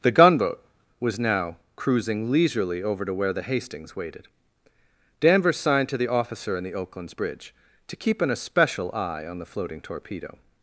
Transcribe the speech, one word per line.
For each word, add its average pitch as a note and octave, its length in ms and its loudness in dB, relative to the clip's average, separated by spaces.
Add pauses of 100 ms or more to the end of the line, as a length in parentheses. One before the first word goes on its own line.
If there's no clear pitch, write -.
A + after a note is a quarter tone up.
The B2+ 80 4
gunboat C3+ 540 6 (340)
was A2+ 200 -2
now F#2+ 380 -2 (180)
cruising A2+ 560 0
leisurely A#2 500 0
over G2 240 -4
to F#2+ 80 -4
where F#2+ 200 -2
the F#2 100 -6
"Hastings" E2+ 520 -8
waited. E2 320 -12 (920)
Danvers F3 380 4
signed C#3 320 0
to C#3 80 -4
the A#2+ 100 -2
officer A2+ 500 -2
in F2+ 60 -6
the F2+ 100 -8
"Oakland's" F#2 400 -10
bridge - 420 -8 (360)
to - 80 -12
keep A3 240 -2
an D3+ 100 0
especial A#2 640 0
eye E2 320 -6
on F2+ 120 -10
the E2+ 60 -10
floating E2 360 -8
torpedo. - 580 -12 (240)